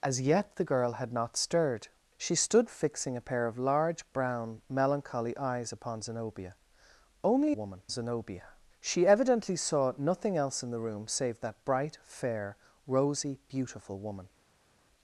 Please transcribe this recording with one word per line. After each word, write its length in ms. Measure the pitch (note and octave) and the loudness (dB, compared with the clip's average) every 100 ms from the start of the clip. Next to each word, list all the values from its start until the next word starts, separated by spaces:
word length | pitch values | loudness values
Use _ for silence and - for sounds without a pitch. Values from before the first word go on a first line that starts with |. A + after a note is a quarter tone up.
As 160 | C#3+ B2+ | 0 0
yet 360 | C3+ F3 G3+ | 4 2 2
the 100 | - | -4
girl 300 | F3 C3 B2 | 0 2 2
had 180 | A2+ B2 | -2 -4
not 240 | A#2+ A#2 | -2 -2
stirred. 540 | - - E3+ D#3 A2+ - _ _ _ | -4 0 2 2 0 -6 _ _ _
She 200 | - E3+ | -2 0
stood 340 | - A3 | 6 4
fixing 520 | A#3 - D3+ - - B2 | 4 -2 -2 -2 -6 -6
a 100 | - | -2
pair 200 | B2 A#2 | 0 0
of 120 | A2+ | 0
large, 500 | C3 C#3+ E3 E3 - | 2 2 2 -2 -6
brown, 480 | C3 B2+ A#2+ A2+ A2 _ | -2 -2 -2 -6 -10 _
melancholy 680 | C3 C3+ C#3+ - B2 A#2 A#2+ | 2 2 2 -2 -4 -4 -2
eyes 340 | C3+ B2 A#2 | -2 -2 -6
upon 300 | A2+ A#2+ A2 | -8 -8 -8
Zenobia 540 | G#2+ A2+ A2+ G2+ F2+ - _ _ - - _ _ | -8 -6 -6 -8 -12 -14 _ _ -20 -20 _ _
only 340 | F#3 C4 D4+ | 2 4 2
woman 300 | C#4 G2+ F#2 - | 0 -6 -10 -8
Zenobia! 680 | B2+ A#2 A#2+ A2 F2+ - - - _ | -6 -4 -4 -6 -12 -12 -20 -20 _
she 260 | - F3 F3+ | -2 4 6
evidently 480 | G#3 B3+ A#3+ - | 8 6 2 0
saw 380 | F3 - D3+ C3 B2 | -4 0 2 2 2
nothing 360 | C#3+ F#3 A3 | 0 0 0
else 280 | E3+ C#3 - | 0 0 -4
in 80 | B2 | -6
the 100 | A#2 | -4
room 260 | A2+ G#2 G#2+ | -4 -6 -6
save 340 | - B2+ A2+ | -2 -2 -2
that 220 | A#2 - | -8 -6
bright, 360 | - C3 D3+ - | 0 0 0 -8
fair, 540 | - - B2+ A2 G2+ G2+ _ _ - | -20 -6 -4 -2 -6 -10 _ _ 0
rosy, 520 | C3 C#3+ C#3+ D3 C3+ _ | 2 4 0 -4 -8 _
beautiful 500 | C3+ B2+ - - G2 | -4 -4 -8 -10 -8
woman. 300 | G#2+ G2 F#2 _ _ _ _ _ _ _ | -8 -10 -12 _ _ _ _ _ _ _